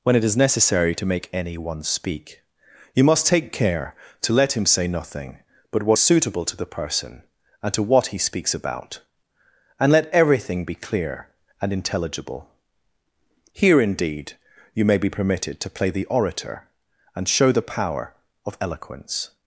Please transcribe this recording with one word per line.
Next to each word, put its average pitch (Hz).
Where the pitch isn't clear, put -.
When 123
it 113
is 107
necessary 101
to -
make 92
any 85
one 80
speak, -
you 131
must 156
take 170
care 87
to -
let 135
him 107
say 90
nothing 76
but 107
what 110
suitable 107
to -
the -
person, 71
and 104
to 110
what 120
he 101
speaks -
about, 65
and 139
let 156
everything 127
be 87
clear 80
and 98
intelligible: 85
here, 175
indeed, 85
you 110
may 104
be 92
permitted 95
to -
play 95
the 95
orator, 87
and 92
show 135
the 120
power 82
of -
eloquence. -